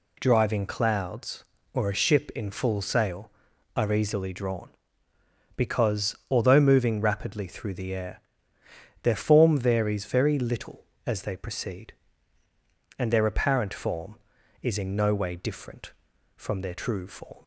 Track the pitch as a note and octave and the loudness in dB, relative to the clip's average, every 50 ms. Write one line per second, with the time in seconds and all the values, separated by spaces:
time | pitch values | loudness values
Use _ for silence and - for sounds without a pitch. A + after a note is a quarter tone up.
0 | _ _ _ _ - C3 A#2+ A2 A2 G#2 A2 G2+ G2 - - - A#2+ A2+ G#2+ G2+ | _ _ _ _ 2 4 4 4 4 2 0 -2 -2 -4 -2 0 0 2 2 0
1 | F#2 F2+ G2 B2 - - - - - _ _ _ _ _ - C3+ G#2+ G2+ F#2+ - | -2 -4 -8 -10 -10 -12 -14 -14 -18 _ _ _ _ _ -4 -2 -2 -2 -2 -2
2 | - - D3+ C#3 - - - C3+ G#2+ G2+ G2 - - A#2+ G#2+ G2+ G2+ - - B2 | 2 2 2 2 2 -2 -8 -6 -6 -6 -6 -2 0 0 0 0 -4 0 0 0
3 | A2 G2 F2 F#2 A2 - _ _ _ _ _ _ _ _ _ C3 A2+ G2+ G#2+ G#2+ | 0 0 -2 -8 -12 -16 _ _ _ _ _ _ _ _ _ -2 0 2 2 0
4 | G#2+ G2+ - G2+ F#2+ F#2+ F2+ - G2+ F#2+ F#2+ F2+ - - _ _ _ _ _ _ | 0 0 -2 -4 -4 -4 -6 -6 -6 -6 -6 -6 -10 -16 _ _ _ _ _ _
5 | _ _ _ _ _ _ _ _ _ _ _ - F#2 F#2 - - A#2 G#2+ G#2+ G#2 | _ _ _ _ _ _ _ _ _ _ _ -4 -4 -2 2 2 2 2 2 -2
6 | G2+ - - - _ _ C3+ B2 G#2+ B2+ C3 D3+ D3 C#3 C3+ C3 A#2+ A#2 A2 G#2 | -4 -6 -8 -10 _ _ 0 2 6 6 6 8 8 8 6 6 4 2 0 2
7 | G#2 G#2+ G2+ - - G#2+ - G#2 G2 F#2 - - - G#2 F#2 F2+ F#2+ F#2 F#2+ F#2 | 0 0 0 -2 -6 -8 -6 -6 -8 -8 -10 -8 -6 -6 -6 -6 -6 -6 -6 -6
8 | F#2 F2+ - - _ _ _ _ _ _ _ _ _ - - - - _ _ - | -6 -8 -12 -16 _ _ _ _ _ _ _ _ _ -20 -20 -20 -20 _ _ -2
9 | - B2 A2 - - - D3+ D3+ D#3+ E3 D#3 C#3 A#2 B2 A#2 A#2 A2 G#2+ G#2+ G2+ | 0 0 0 0 4 6 8 8 8 8 6 2 2 2 2 2 2 0 -2 -4
10 | - - - B2 C3+ D3+ D3+ C#3 B2 A#2 A#2+ - - - - - _ _ _ _ | -4 0 0 2 2 2 2 0 0 -2 -2 -4 -6 -12 -16 -18 _ _ _ _
11 | _ C3+ A2+ F#2 - G#2 F#2+ - - F#2+ - - - G#2 F2+ F2+ G#2 - - _ | _ -4 -4 -4 -4 -8 -8 -8 -8 -10 -8 -8 -8 -8 -10 -10 -14 -18 -20 _
12 | _ _ _ _ _ _ _ _ _ _ _ _ _ _ _ _ _ _ - - | _ _ _ _ _ _ _ _ _ _ _ _ _ _ _ _ _ _ -6 -4
13 | B2+ A2+ A2 A2+ G#2+ G#2+ - - - D3 C3+ B2+ G#2+ G2 - - - A2+ F2+ E2 | 0 2 4 4 4 4 2 2 2 2 2 0 0 -4 -6 -6 -4 -4 -4 -4
14 | E2 G2 G#2+ - _ _ _ _ _ _ _ _ - B2+ G2 G2+ F#2+ F#2+ G2 G#2 | -8 -12 -16 -20 _ _ _ _ _ _ _ _ -4 -4 -2 -2 -2 -2 0 2
15 | G#2 G#2 G#2 G2 F#2+ F2 F2+ F2 - A2 F#2+ - - - - - - - - _ | 2 2 2 0 -2 -4 -6 -6 -6 -8 -8 -8 -14 -16 -16 -16 -18 -20 -20 _
16 | _ _ _ _ _ _ _ _ - - G#2 F#2+ F2+ F2+ E2+ - - - A2 F#2+ | _ _ _ _ _ _ _ _ -6 -6 -4 -4 -4 -6 -8 -6 -4 -4 -4 -4
17 | F2+ F#2+ - - - - - - _ | -6 -8 -14 -16 -16 -16 -16 -18 _